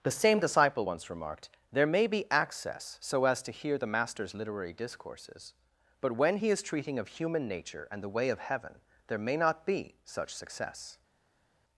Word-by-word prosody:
The - - +2
same 215 -2 +6
disciple 145 - +5
once 85 -3 -5
remarked, 80 -2 -9 0.2
"There 145 +2 +6
may 185 +9 +5
be 215 -3 -1
access - - 0
so 135 -1 0
as 130 -1 +4
to 115 - -7
hear 145 +5 -2
the - - -3
Master's 115 0 -1
literary 105 -4 -6
discourses, 115 - -11 0.5
but 135 - +1
when 150 - +4
he 215 +2 +1
is 195 -2 +3
treating 150 -7 -3
of - - -3
human 165 -4 -2
nature 100 - -8
and 100 -1 -9
the 100 - -6
way - - +1
of - - -3
Heaven, - - -5 0.3
there 110 - -2
may 125 +7 0
not 160 0 +2
be 195 0 -2
such - - -6
success." - - -8
140 Hz, 185 wpm, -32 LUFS, 110-165 Hz, 0.5 s, same